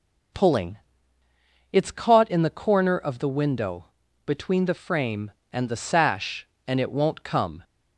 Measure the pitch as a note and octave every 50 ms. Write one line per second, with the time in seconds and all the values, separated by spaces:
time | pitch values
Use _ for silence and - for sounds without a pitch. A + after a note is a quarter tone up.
0 | _ _ _ _ _ _ _ - G3+ F3+ D3 A2 F2 F2+ G#2+ - _ _ _ _
1 | _ _ _ _ _ _ _ _ _ _ _ _ _ _ - F#3+ - - - -
2 | - A#3 A#3 A3 A3+ - F3+ E3+ D#3+ D3+ - - - A3 G#3 F#3+ F#3 F#3 F3+ -
3 | - D3 B2 A#2+ - C#3+ C3 C#3+ D3 D3 C3+ A2 A2 F#2+ F2 F2 - _ _ _
4 | _ _ _ _ _ - C#3+ - - - F#3+ F#3 F#3 F3+ E3+ - - - F#3 D#3
5 | C3+ A#2 G#2+ G#2 G#2+ G#2 _ _ _ _ - B2 B2+ A2+ A#2+ - - - - E3+
6 | D#3 C3 G2+ F#2+ - - - - - _ _ _ _ - C3 C3 B2+ - A2+ C#3
7 | D3 D#3+ D#3 - _ - - C#3 G#2 F2 D#2 E2+ - _ _ _ _ _ _